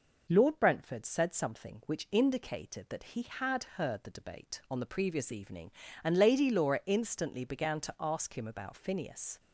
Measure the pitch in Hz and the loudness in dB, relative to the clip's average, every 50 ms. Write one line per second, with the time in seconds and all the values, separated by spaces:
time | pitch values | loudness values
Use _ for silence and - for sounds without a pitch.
0 | _ _ _ _ _ - 165 190 247 302 302 _ 233 185 139 - - - 135 110 | _ _ _ _ _ 6 8 8 8 8 4 _ 4 4 4 4 -4 -10 -10 -10
1 | - - - - 165 175 - - - 120 110 - - - - 107 - - 156 151 | -8 -6 0 0 0 0 0 -4 -4 -4 -4 -8 -14 -14 -14 -12 -6 -6 -4 -4
2 | - _ - 214 262 277 262 247 - - - 82 - - - - - _ 120 - | -4 _ 4 4 4 4 2 0 -4 -6 -8 -8 -8 -10 -12 -12 -10 _ -10 -10
3 | - - - 233 240 - - - 262 262 262 254 - - - - 165 135 110 101 | -10 -8 -8 -8 -6 -6 -8 -6 -4 -2 -2 -4 -4 -8 -6 -4 -2 -2 -2 -4
4 | - - - - - 90 85 - - _ - - - _ 135 127 120 - - - | -8 -12 -14 -12 -12 -12 -12 -12 -12 _ -14 -14 -8 _ -4 -4 -4 -4 -2 -2
5 | 196 190 160 147 123 - 120 104 98 - 101 87 80 78 _ - - - - - | -2 0 -2 -4 -4 -4 -8 -10 -10 -10 -12 -12 -12 -14 _ -20 -18 -18 -18 -6
6 | - 160 175 180 202 220 262 269 285 262 233 185 156 139 139 - _ - 196 220 | 0 2 6 8 8 8 8 6 4 4 4 4 4 4 2 0 _ 0 0 0
7 | 233 - - - 170 143 - 127 127 127 139 - 151 156 156 156 - - - - | 0 -2 -4 -4 -4 -4 -4 -8 -8 -8 -4 -4 -2 -2 -2 -2 -6 -8 -8 -4
8 | 160 156 156 160 - - - 135 113 110 113 - 101 95 - - - - 190 185 | -4 -4 -2 -4 -6 -8 -8 -8 -8 -8 -8 -10 -12 -12 -14 -10 -6 -4 -4 -4
9 | 123 - - - - - - - _ _ | -4 -8 -10 -12 -12 -12 -12 -14 _ _